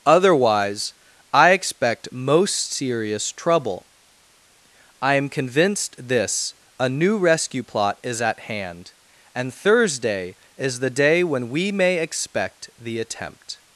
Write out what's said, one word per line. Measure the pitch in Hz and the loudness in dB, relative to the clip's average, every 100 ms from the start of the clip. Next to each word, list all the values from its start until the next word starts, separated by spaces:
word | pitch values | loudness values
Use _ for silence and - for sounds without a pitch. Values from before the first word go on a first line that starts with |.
Otherwise, | - 165 190 156 120 104 101 104 - _ _ _ _ | 6 6 6 6 4 2 -2 -4 -10 _ _ _ _
I | 135 165 | 6 6
expect | 190 - - 120 110 - | 6 0 -2 -2 -2 -8
most | 127 131 143 196 - - | -8 2 2 2 -4 -6
serious | - 135 117 107 104 - | -6 -4 -4 -4 -4 -6
trouble. | - 175 165 120 90 _ _ _ _ _ _ _ _ _ _ _ _ | -4 0 0 0 -8 _ _ _ _ _ _ _ _ _ _ _ _
I | 131 | 0
am | 139 139 | 0 0
convinced | - 127 127 185 202 - - | -6 -2 0 2 0 -6 -10
this | 123 123 98 - - - _ - | -2 0 0 -4 -6 -10 _ -4
a | 127 | -4
new | 135 180 220 | 0 0 2
rescue | 180 160 - 131 | 2 2 0 -8
plot | 113 110 101 - | -6 -2 -2 -2
is | 123 117 | -8 -2
at | 117 - | -2 -4
hand, | - 107 92 87 90 _ _ _ _ | -8 -8 -8 -12 -20 _ _ _ _
and | 123 127 | -8 -8
Thursday | - 202 233 220 131 113 98 90 - _ - | -4 2 2 2 -2 -4 -4 -6 -14 _ -8
is | 135 123 | -6 -4
the | 131 | -4
day | 123 143 170 | 2 4 4
when | 180 135 120 | 2 -2 -4
we | 143 196 | -4 -4
may | 202 185 180 | 0 0 0
expect | 165 - - 110 95 _ - _ | -4 -6 -6 -4 -6 _ -20 _
the | 117 113 | -8 -8
attempt. | 113 - 87 - - - _ | -8 -10 -12 -14 -20 -20 _